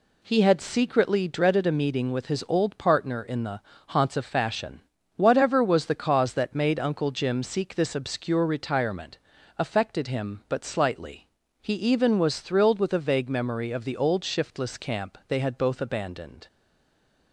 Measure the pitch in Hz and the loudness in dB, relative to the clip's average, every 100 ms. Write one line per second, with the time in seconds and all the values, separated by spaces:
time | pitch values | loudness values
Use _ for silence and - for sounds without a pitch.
0 | _ _ - 226 196 190 - 240 247 240 | _ _ 0 4 6 4 2 0 2 2
1 | 190 196 180 151 175 190 180 151 143 131 | 2 0 -2 2 2 4 2 2 0 0
2 | 127 127 - 143 - 175 208 - 180 151 | -2 -4 -2 -6 0 0 0 0 2 2
3 | 135 120 113 123 110 101 _ - - 151 | 0 -6 -4 -4 -4 -8 _ -20 -4 0
4 | 139 147 - 139 113 - 69 67 _ _ | 0 -2 -2 -2 -2 -4 -10 -14 _ _
5 | _ - 202 247 269 262 220 170 - 151 | _ 2 4 6 4 2 4 2 2 -4
6 | - 135 127 - 123 147 151 151 135 147 | 2 2 2 -2 -4 0 0 0 -2 -2
7 | 143 131 135 123 123 190 190 - 160 143 | -4 -2 -2 -2 -4 -6 -4 -2 -2 -2
8 | 131 - - 165 165 151 - 139 117 92 | -8 -10 -2 0 0 -2 -2 0 0 -4
9 | 73 - _ _ - - 160 208 220 170 | -10 -20 _ _ -16 -6 0 0 0 -4
10 | 123 123 101 101 _ 131 - - 139 113 | -4 -4 -4 -8 _ -6 -4 0 0 0
11 | 78 71 _ _ _ _ - 208 226 247 | -12 -16 _ _ _ _ -6 -2 0 2
12 | 247 214 160 - - 185 214 202 202 180 | 2 4 2 -2 -2 2 4 2 0 -2
13 | 147 135 127 131 123 117 117 123 117 123 | 0 0 0 -2 -2 -4 -4 -6 -6 -2
14 | 147 185 - - 151 - 127 - - 107 | 0 0 -2 -4 -4 -4 -6 -6 -6 -6
15 | 98 - _ 135 135 127 127 131 127 110 | -6 -14 _ -2 -2 0 -2 0 -4 -4
16 | 98 90 80 64 - _ _ _ _ _ | -6 -10 -14 -18 -20 _ _ _ _ _
17 | _ _ _ | _ _ _